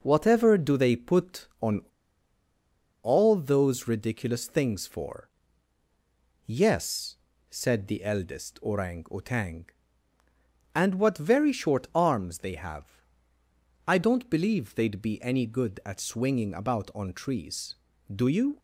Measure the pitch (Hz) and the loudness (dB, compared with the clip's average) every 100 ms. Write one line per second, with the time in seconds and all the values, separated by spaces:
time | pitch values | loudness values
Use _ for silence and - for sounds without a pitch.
0 | 135 151 220 233 226 202 143 139 127 120 | 4 4 6 6 6 4 4 4 4 2
1 | - 180 180 - - _ 113 104 - _ | 2 2 2 -18 -20 _ -2 -2 -4 _
2 | _ _ _ _ _ _ _ _ _ _ | _ _ _ _ _ _ _ _ _ _
3 | 113 147 220 208 135 139 139 127 - 113 | 0 4 4 4 2 4 4 0 -2 -2
4 | 110 104 117 117 - 156 135 101 - - | -2 -4 -4 -4 -2 -2 -2 -4 -8 -10
5 | 73 - _ _ _ _ _ _ _ _ | -10 -12 _ _ _ _ _ _ _ _
6 | _ _ _ _ - 117 214 160 - - | _ _ _ _ -10 2 2 2 -2 -8
7 | - - _ _ _ - - 117 95 101 | -10 -16 _ _ _ -6 -2 -2 -2 -6
8 | 98 104 87 - - - 113 104 92 85 | -2 -4 -4 -10 -14 -8 -4 -2 -4 -8
9 | - 95 - 123 95 82 87 _ _ _ | -10 -12 -6 -4 -4 -10 -16 _ _ _
10 | _ _ _ _ _ _ _ 151 190 185 | _ _ _ _ _ _ _ 0 0 2
11 | 214 180 151 262 302 247 - 131 - 160 | 0 0 2 4 4 0 0 0 0 2
12 | 170 120 90 87 95 82 85 73 - _ | 2 2 -4 -8 -10 -8 -10 -12 -16 _
13 | _ _ _ _ _ _ _ _ - 180 | _ _ _ _ _ _ _ _ 0 2
14 | 202 247 - 160 196 208 110 - 113 101 | 4 2 2 0 2 0 -2 -2 -2 0
15 | 110 104 123 131 113 123 120 95 - 98 | -6 -4 -2 0 0 -2 -4 -4 -12 -10
16 | - 113 127 131 104 82 113 117 - 107 | -8 -2 0 0 -2 -4 -4 -4 -4 -8
17 | 95 87 - 120 76 - - - _ _ | -8 -6 -6 -6 -6 -12 -12 -16 _ _
18 | - 101 123 175 277 294 | -14 0 2 2 0 -2